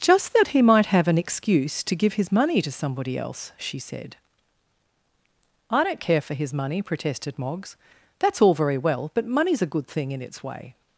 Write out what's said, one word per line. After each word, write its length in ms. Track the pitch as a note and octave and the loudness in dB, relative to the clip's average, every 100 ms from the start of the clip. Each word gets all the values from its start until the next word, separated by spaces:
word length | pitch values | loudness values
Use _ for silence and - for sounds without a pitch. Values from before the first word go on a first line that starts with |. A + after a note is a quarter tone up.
"Just 320 | - F#4+ - | 6 4 4
that 140 | A#4 G4+ | 2 4
he 140 | C#4 | 4
might 240 | A#3 A3 G#3 | 6 6 6
have 200 | F#3+ E3 | 4 4
an 120 | E3 | 2
excuse 640 | - - - E3+ C#3 - | 0 -6 2 2 2 -6
to 120 | - | -6
give 180 | E3 G#3 | 0 0
his 180 | - F#3 | 0 0
money 280 | G3+ D4 C#4+ | 2 2 0
to 80 | D3+ | -2
somebody 480 | - C#3+ C3 C3 B2+ | -6 -6 -4 -6 -6
else," 320 | B2 A#2+ - - | -6 -10 -16 -14
she 240 | - C#3 | -12 -10
said. 340 | - - A#2 - _ _ _ _ _ _ _ _ _ _ _ _ _ _ _ | -10 -12 -14 -18 _ _ _ _ _ _ _ _ _ _ _ _ _ _ _
"I 140 | C4 | 0
don't 160 | F4 E4+ | 0 -4
care 220 | - D#3+ | 0 0
for 140 | - | 0
his 180 | C#3 C#3+ | -6 -4
money," 280 | C#3+ C3+ F3 | -4 -4 -6
protested 560 | G3 D#3+ D3+ B2+ D3 C3+ | -4 -4 -4 -6 -8 -8
Moggs. 380 | B2+ F3 G3 - _ _ _ _ | -8 -8 -12 -20 _ _ _ _
"That's 200 | G4 - | -2 6
all 140 | G3+ | 4
very 220 | D3+ D3 C3+ | 6 0 0
well; 340 | D#3 B2+ D3+ | 0 -2 -4
but 140 | - A3+ | -4 -2
money's 340 | B3+ F4 D4+ | -2 0 0
a 60 | D#3+ | 0
good 220 | D#3 C3 | -2 -4
thing 240 | D#3+ C3+ | -6 -4
in 80 | C3+ | -6
its 200 | A#2+ - | -10 -12
way. 360 | C3 B2 B2 _ _ | -12 -12 -16 _ _